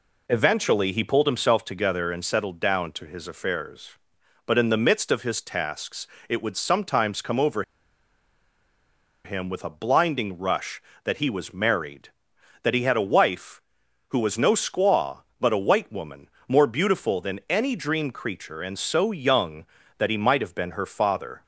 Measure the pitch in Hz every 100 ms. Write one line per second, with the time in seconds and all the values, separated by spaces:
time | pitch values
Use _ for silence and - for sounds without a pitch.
0 | _ _ - 120 147 220 - 107 95 98
1 | 107 139 147 123 131 113 - 90 101 90
2 | 87 87 - 110 101 85 101 95 85 -
3 | 78 90 82 - 98 87 73 73 - -
4 | _ _ _ _ - 117 117 110 127 214
5 | - 127 123 110 - 90 76 76 - -
6 | - - - 117 110 95 - 190 196 127
7 | 107 101 - 120 147 110 95 _ _ _
8 | _ _ _ _ _ _ _ _ _ _
9 | _ _ - 98 92 92 82 78 110 143
10 | 170 131 104 87 95 82 - - _ -
11 | - 98 143 98 - 92 110 98 76 71
12 | - _ _ _ _ _ 120 123 127 117
13 | 101 160 143 92 - - _ _ _ _
14 | _ 131 107 113 151 214 - - 202 127
15 | 69 69 _ _ 117 104 101 208 - 104
16 | 78 71 69 _ - 135 143 117 196 190
17 | 117 95 95 95 - 185 269 214 143 156
18 | 147 - 120 90 - 78 92 98 - 156
19 | 220 180 127 127 85 78 - _ _ _
20 | 104 107 110 139 101 90 90 92 95 -
21 | 104 90 64 64